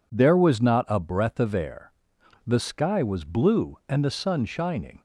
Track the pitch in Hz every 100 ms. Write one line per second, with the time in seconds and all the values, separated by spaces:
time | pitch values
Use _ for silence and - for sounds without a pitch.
0 | _ 110 135 180 175 113 120 117 - 107
1 | 82 92 113 - 113 101 73 57 - _
2 | _ _ _ _ - 120 - - 160 208
3 | 117 95 76 113 170 220 78 - - 139
4 | 143 - 196 170 110 - 170 147 65 -